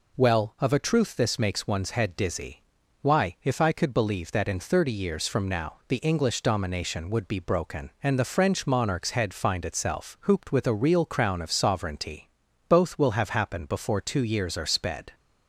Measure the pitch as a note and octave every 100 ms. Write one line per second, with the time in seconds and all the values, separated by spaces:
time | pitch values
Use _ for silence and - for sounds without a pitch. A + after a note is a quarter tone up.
0 | _ - B2 A2+ G#2+ _ C3+ C#3 - A#3
1 | G#3+ - A#2 - G#2 - - G2 F#2 -
2 | G#2 E2+ F#2 - B1+ - _ _ _ _
3 | C3+ D3+ F#2+ - C#3 - D#3+ - D#3 A#2+
4 | G#2+ G2 E2 G#2+ G2+ F#2+ - F#3 C#3+ G#2
5 | F2+ D#2+ - A2 F#2+ F2+ D#2 - _ B2+
6 | D#3 D#3+ C3+ - C3+ G#2+ F#2 F2+ E2+ E2+
7 | E2+ A2+ F#2+ G2 - F#2 D#2+ D#2+ C#2 _
8 | C#3+ C3 B2 - F#3+ F#3 - B2+ A2 F2+
9 | - B2 G#2 - A2 F#2 E2+ - F#2 D#2+
10 | - - - G3+ - C3 C3+ G#2+ C#3+ F3
11 | A#2 - G#2+ F2+ D#2+ - A2+ F#2 E2 D2
12 | - D2+ _ _ _ _ _ F3 F3+ -
13 | C3+ G#2+ G#2 A#2 G2+ F2 D2+ G2 - G2+
14 | - D3 A#2 G#2+ F2+ F2 D#2+ - F#2 D2
15 | - _ _ _